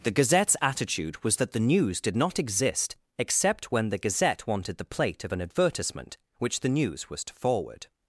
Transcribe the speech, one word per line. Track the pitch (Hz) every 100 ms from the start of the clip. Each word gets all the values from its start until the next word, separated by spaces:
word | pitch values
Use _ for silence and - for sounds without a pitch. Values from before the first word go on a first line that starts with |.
The | 117
Gazette's | 107 123 175 208 -
attitude | 139 139 113 - 80 -
was | 113
that | - -
the | 113
News | 117 190 117 90
did | 113
not | 101 170 -
exist | 131 98 131 - - - _ -
except | 120 - 190 214 -
when | 117 110
the | 98
Gazette | 107 92 180 - -
wanted | 104 92 87
the | -
plate | - 131 -
of | 92
an | 92
advertisement | 87 - 180 - - - 62 - _ _
which | 120 -
the | 131
News | 143 131 71 -
was | 107
to | -
forward. | - 127 117 62 - - _